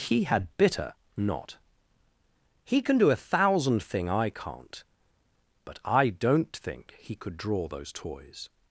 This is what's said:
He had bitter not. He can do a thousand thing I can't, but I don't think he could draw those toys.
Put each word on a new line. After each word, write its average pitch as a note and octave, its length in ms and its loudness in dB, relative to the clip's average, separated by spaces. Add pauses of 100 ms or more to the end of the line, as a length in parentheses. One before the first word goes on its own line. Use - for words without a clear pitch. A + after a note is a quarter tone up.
He A3 160 4
had G2+ 240 0 (100)
bitter E2 360 2 (220)
not. G2+ 420 -4 (1040)
He C4+ 180 2
can C4+ 160 2
do G#3 120 6
a B2 60 4
thousand E3+ 680 2
thing F2 260 -4
I G#2+ 200 0
can't, - 540 -14 (840)
but - 200 -14
I B2+ 240 4
don't B2+ 460 0
think - 420 -12
he - 180 -12
could F2+ 220 -12
draw G2+ 300 -4
those C#2+ 240 -10
toys. C#2 580 -14 (200)